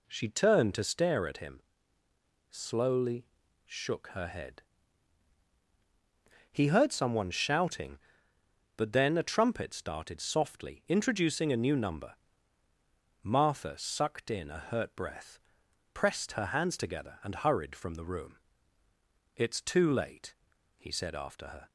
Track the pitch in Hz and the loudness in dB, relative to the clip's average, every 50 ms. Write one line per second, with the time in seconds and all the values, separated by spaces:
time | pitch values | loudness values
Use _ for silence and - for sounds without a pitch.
0 | _ _ - - - 107 - - - 214 220 180 120 101 - - 101 - - - | _ _ -6 -6 -6 -4 0 4 6 6 8 8 6 4 2 0 -2 -2 0 0
1 | 170 180 156 117 90 73 69 - - 71 65 - _ _ _ _ _ _ _ _ | 2 2 2 0 0 -2 -4 -8 -12 -12 -12 -16 _ _ _ _ _ _ _ _
2 | _ _ _ _ _ _ _ _ _ _ - - - - - 113 123 131 127 127 | _ _ _ _ _ _ _ _ _ _ -14 -12 -8 -4 0 2 2 4 2 2
3 | 127 120 120 120 - _ _ _ _ _ _ _ _ _ - - - - 113 - | 2 0 -2 -4 -8 _ _ _ _ _ _ _ _ _ -12 -8 -4 -4 -4 -4
4 | - - - 98 87 87 90 90 71 64 - - _ _ _ _ _ _ _ _ | -6 -10 -6 -6 -6 -6 -6 -10 -10 -10 -14 -18 _ _ _ _ _ _ _ _
5 | _ _ _ _ _ _ _ _ _ _ _ _ _ _ _ _ _ _ _ _ | _ _ _ _ _ _ _ _ _ _ _ _ _ _ _ _ _ _ _ _
6 | _ _ _ _ _ - - - - _ _ - 143 143 160 220 294 - - - | _ _ _ _ _ -20 -20 -20 -20 _ _ 2 4 6 6 6 6 4 4 0
7 | 139 123 117 110 101 90 85 - - - 143 160 180 165 - - 78 67 69 - | 0 2 2 2 0 0 -2 -2 0 2 2 2 2 0 -2 -6 -10 -10 -12 -16
8 | _ _ _ _ _ _ _ _ _ _ _ _ _ _ _ - 113 107 104 131 | _ _ _ _ _ _ _ _ _ _ _ _ _ _ _ -4 -4 2 4 4
9 | 135 143 165 170 147 - - - 226 247 220 - 80 - - - - - 78 78 | 6 6 4 2 0 2 4 4 4 4 4 0 -6 -6 -8 -10 -8 -6 -6 -6
10 | 80 - 87 78 - - - 156 151 - - - - - - - _ - 165 208 | -6 -8 -10 -8 -8 -2 0 0 0 0 -4 -12 -12 -12 -12 -14 _ 2 2 2
11 | - 262 233 180 170 160 - - 170 151 131 117 117 135 151 135 107 95 82 73 | 2 2 2 2 0 0 2 0 0 2 2 2 4 2 2 2 0 -2 -4 -6
12 | 65 - - _ _ _ _ _ _ _ _ _ _ _ _ _ _ _ _ _ | -10 -14 -16 _ _ _ _ _ _ _ _ _ _ _ _ _ _ _ _ _
13 | _ _ _ _ - 95 113 139 151 151 139 - - 78 69 - - - - - | _ _ _ _ -2 2 4 4 4 4 2 -2 -6 -8 -8 -8 -8 -8 -2 -2
14 | 147 151 _ - _ - 117 98 80 71 76 80 - - 117 117 104 - _ - | -2 -2 _ -8 _ -6 -6 -4 -4 -8 -10 -10 -8 -4 -2 -2 -2 -4 _ -6
15 | 92 78 - - - - - - _ _ _ _ _ _ _ _ _ _ _ - | -6 -6 -6 -12 -18 -18 -20 -20 _ _ _ _ _ _ _ _ _ _ _ 0
16 | - 101 - - - - - 113 104 92 - 143 170 180 - - - 85 85 78 | 0 0 0 0 -8 -6 -4 -4 -4 0 0 0 0 0 -2 -4 -4 -4 -4 -8
17 | 69 71 73 - - 98 92 - - 151 139 95 76 71 - - - 90 82 85 | -8 -12 -16 -10 -10 -8 -8 0 2 2 2 2 0 -4 -10 -10 -8 -8 -6 -6
18 | 82 85 90 85 69 73 - _ _ _ _ _ _ _ _ _ _ _ _ _ | -6 -6 -6 -6 -6 -10 -16 _ _ _ _ _ _ _ _ _ _ _ _ _
19 | _ _ _ _ _ _ _ - 120 113 - - _ - - 180 180 160 135 110 | _ _ _ _ _ _ _ -2 -2 -2 -2 -6 _ 2 4 4 6 6 4 2
20 | 80 - - - - - - _ _ _ _ _ _ _ _ _ - 80 - - | 0 -2 -8 -18 -20 -20 -20 _ _ _ _ _ _ _ _ _ -12 -8 -6 -6
21 | 92 85 78 73 71 73 - - 76 69 - 73 - _ | -6 -6 -6 -8 -10 -10 -12 -14 -14 -14 -14 -16 -16 _